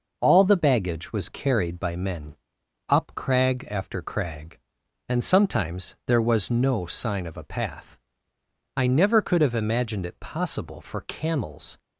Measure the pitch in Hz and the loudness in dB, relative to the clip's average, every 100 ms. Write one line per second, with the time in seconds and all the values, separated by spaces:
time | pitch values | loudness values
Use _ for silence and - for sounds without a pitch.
0 | _ _ 123 175 190 190 147 123 90 80 | _ _ 4 6 6 4 4 2 0 -4
1 | - 104 - - 139 120 87 87 87 87 | -4 -4 -4 -4 0 2 0 -2 -4 -2
2 | 95 87 76 - _ _ _ _ - 151 | -4 -4 -8 -16 _ _ _ _ 0 0
3 | - - - 127 131 127 - 104 - 95 | 0 -8 0 2 2 0 -4 -4 -4 -6
4 | - - 87 76 78 - _ _ _ _ | -4 -4 -4 -6 -12 -18 _ _ _ _
5 | - 123 - 190 202 117 82 90 - - | -2 0 4 4 4 0 -2 -6 -8 -10
6 | - 120 113 113 - 120 135 117 87 - | 0 2 4 2 2 2 2 0 -2 -2
7 | 113 101 87 82 80 - 101 - - - | -2 -2 -4 -8 -8 -4 -4 -6 -18 -20
8 | _ _ _ _ _ _ _ - 127 131 | _ _ _ _ _ _ _ 0 2 4
9 | 202 220 - 175 143 113 107 117 113 104 | 4 2 2 2 4 2 0 0 0 -2
10 | 87 _ - 160 180 - 80 78 - 104 | -4 _ -10 -4 -2 -2 -4 -12 -8 -8
11 | - - 160 160 80 73 - - _ | -8 -6 -2 -2 -4 -8 -12 -12 _